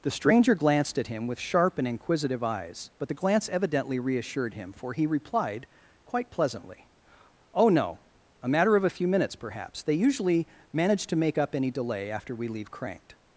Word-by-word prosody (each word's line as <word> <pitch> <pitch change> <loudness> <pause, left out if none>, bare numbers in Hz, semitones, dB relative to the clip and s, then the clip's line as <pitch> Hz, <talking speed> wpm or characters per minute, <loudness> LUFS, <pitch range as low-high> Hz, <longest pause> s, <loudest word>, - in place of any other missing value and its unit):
The 140 - -1
stranger 235 - +6
glanced 145 -3 +2
at - - -1
him 115 0 -6
with 125 -1 -5
sharp 180 0 +2
and 125 - 0
inquisitive 130 +1 -2
eyes, 95 -7 -5
but 145 - -7
the 155 - -4
glance 200 +7 +1
evidently 150 -9 -1
reassured 125 -2 -3
him, 90 +1 -11
for 125 +5 -9
he 155 -1 +1
replied 155 +9 -2 0.4
quite 245 0 -3
pleasantly - - -4 0.6
"Oh, - - +6
no. - - +3 0.4
A - - -8
matter 215 -2 +5
of 195 - +1
a - - +4
few 180 +1 -2
minutes, 190 0 +1
perhaps. - - -10
They 150 -1 +1
usually 180 - +2 0.2
manage 185 +8 +2
to 180 - -2
make 155 -1 +1
up 145 -1 0
any 130 -2 -1
delay 120 -6 -4
after 110 +4 -7
we 120 +1 -5
leave 110 -2 -8
Cranked." - - -11
145 Hz, 190 wpm, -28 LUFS, 125-180 Hz, 0.6 s, stranger